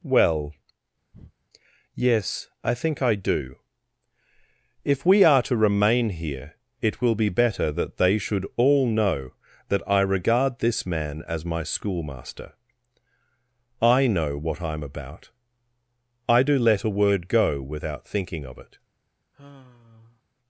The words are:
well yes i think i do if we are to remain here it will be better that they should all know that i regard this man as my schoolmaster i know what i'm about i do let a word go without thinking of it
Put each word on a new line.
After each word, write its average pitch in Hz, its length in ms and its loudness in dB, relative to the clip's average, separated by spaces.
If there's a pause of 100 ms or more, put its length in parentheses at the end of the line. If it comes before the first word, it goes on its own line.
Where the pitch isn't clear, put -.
well 85 500 2 (1400)
yes 117 540 -2 (140)
i 120 120 -2
think 156 280 -4
i 120 120 2
do 82 420 -2 (1300)
if 143 220 0
we 196 180 6
are 143 200 6
to 127 120 -2
remain 107 540 2
here 76 460 -8 (260)
it 107 180 -2
will 117 140 2
be 107 140 0
better 95 440 0
that 78 260 -4
they 92 200 2
should 95 280 -4 (100)
all 139 300 2
know 95 460 -2 (360)
that 98 200 -2
i 101 120 4
regard 113 580 0
this - 260 -2
man 78 440 -4
as 82 160 -4
my 82 180 -4
schoolmaster 76 920 -8 (1300)
i 123 280 4
know 80 280 0
what 76 240 -4
i'm 78 220 -4
about 71 480 -12 (1000)
i 120 140 4
do 139 160 2
let 113 260 2
a 110 60 0
word 101 380 0
go 85 340 2
without 76 440 -8
thinking 90 380 -6
of 64 140 -12
it - 200 -20 (1700)